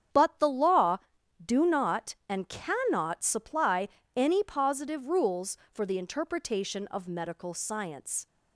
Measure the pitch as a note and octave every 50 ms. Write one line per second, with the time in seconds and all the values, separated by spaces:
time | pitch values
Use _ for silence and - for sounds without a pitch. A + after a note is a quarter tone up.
0 | _ _ _ C#4 D4+ D#4+ _ _ D4+ D4 C4+ B3+ D4 E4+ F#4 E4 G3 E3+ F3+ -
1 | _ _ _ _ _ _ _ _ E3+ - A#3+ C4 E4 F4 D#4+ C#4+ B3 E3+ F3 A3+
2 | _ - - _ _ - G3 F#3+ F#3 _ - - - - F#4+ A#4+ C5+ A#4 D#4 F#3
3 | D#3 D#3+ E3+ _ - - - A3 - - - D#4 D#4+ A3+ F#3 F3+ G3 - _ _
4 | _ _ _ B3 C4 D4+ F4+ G4+ G#4 - - C#4+ C4+ C#4 C#4+ C4+ D4 C4+ D#4 D4
5 | B3 C4 F4 F#4 D4 G3+ F3+ F3+ F#3 G3 - _ _ _ _ - G#3 F#3 F3+ F#3
6 | F#3 F3+ - C#4+ E4 _ F4 E4+ - - A3+ G3 G3 - - G3 G3+ - - G3+
7 | F3+ F3+ F3 E3+ E3 E3 E3+ _ - F3 E3 - - - A3 G#3+ G3+ E3+ D3 C3
8 | _ - - - - _ _ _ _ _ _